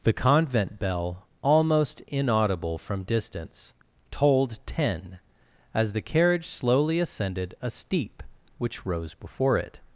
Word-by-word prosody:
The 115 Hz, -, +4 dB
convent 125 Hz, -, +2 dB
bell, 90 Hz, 0 st, -4 dB, 0.2 s
almost 155 Hz, 0 st, +4 dB
inaudible 110 Hz, -, 0 dB
from 100 Hz, +1 st, -6 dB
distance, 115 Hz, +2 st, -5 dB, 0.3 s
tolled 135 Hz, -5 st, +3 dB
ten 95 Hz, -, -3 dB, 0.6 s
as 110 Hz, -1 st, +2 dB
the 110 Hz, +1 st, -3 dB
carriage 170 Hz, +4 st, +3 dB
slowly 150 Hz, +3 st, +2 dB
ascended 95 Hz, -, -2 dB
a -, -, -3 dB
steep -, -, -2 dB, 0.3 s
which 120 Hz, 0 st, -4 dB
rose 85 Hz, -3 st, -4 dB
before -, -, 0 dB
it. -, -, -10 dB
115 Hz, 120 wpm, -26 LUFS, 95-145 Hz, 0.6 s, The